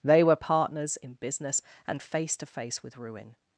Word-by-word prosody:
They 155 +4 +9
were 165 -1 +8
partners 155 -2 0
in 125 -3 -15
business 135 +3 -1 0.3
and 140 - -4
face 160 0 -2
to 150 - -10
face 120 -4 -7
with 140 - -16
ruin. 115 -1 -13
145 Hz, 185 wpm, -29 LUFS, 120-155 Hz, 0.3 s, They